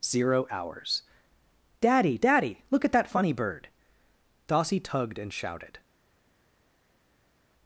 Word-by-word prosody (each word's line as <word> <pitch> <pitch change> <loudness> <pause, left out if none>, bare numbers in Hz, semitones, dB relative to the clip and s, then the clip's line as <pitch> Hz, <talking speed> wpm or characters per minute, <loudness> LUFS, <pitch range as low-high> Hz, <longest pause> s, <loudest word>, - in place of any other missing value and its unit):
'Zero 130 +1 +2
hours. - - -4 0.8
Daddy, 250 +2 +4
Daddy, 265 +2 +3
look 275 +1 +2
at 290 - +2
that 240 -4 +3
funny 185 -5 +1
bird!" 95 -7 -5 0.8
Dossie 175 +3 +1
tugged 120 -5 -4
and 100 -1 -9
shouted. - - -9
165 Hz, 100 wpm, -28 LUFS, -, 0.8 s, Daddy